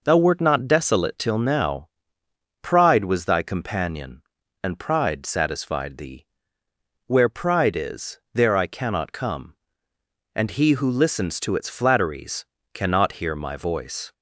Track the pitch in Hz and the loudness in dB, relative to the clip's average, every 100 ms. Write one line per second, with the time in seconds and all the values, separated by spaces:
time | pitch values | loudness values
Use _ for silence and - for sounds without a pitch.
0 | - 170 175 175 165 143 131 156 - 101 | 6 6 6 4 2 2 2 0 2 2
1 | 85 - 117 107 120 147 80 69 - _ | 0 -2 -2 0 0 0 -2 -4 -10 _
2 | _ _ _ _ _ _ - 175 175 123 | _ _ _ _ _ _ 2 6 6 6
3 | 95 92 87 87 85 90 - 101 87 78 | 2 -2 2 0 0 -6 -4 -4 -4 -6
4 | 67 65 _ _ _ _ 95 87 - 160 | -10 -16 _ _ _ _ -8 -6 -2 0
5 | 113 73 69 90 78 76 - 73 71 69 | 0 -2 -6 -2 -2 -2 -6 -6 -6 -10
6 | 69 65 _ _ _ _ _ _ _ _ | -14 -14 _ _ _ _ _ _ _ _
7 | _ 127 120 - 175 175 127 82 71 - | _ 4 4 2 0 2 2 0 -8 -10
8 | - - _ 117 117 98 90 - 123 92 | -14 -16 _ 2 4 4 0 -4 -4 -2
9 | 76 - 123 73 71 _ _ _ _ _ | -4 -6 -6 -6 -10 _ _ _ _ _
10 | _ _ _ - 110 - 151 135 131 123 | _ _ _ -4 -4 0 2 2 0 2
11 | 160 - 90 - - 95 - - 123 127 | 0 0 -4 -4 -4 -4 -4 -2 2 2
12 | 85 71 71 - - _ _ - 95 92 | 0 -4 -12 -12 -14 _ _ -6 0 2
13 | 101 - 85 76 71 73 85 80 62 - | 2 0 -6 -4 -6 -6 -4 -4 -6 -14
14 | - _ | -14 _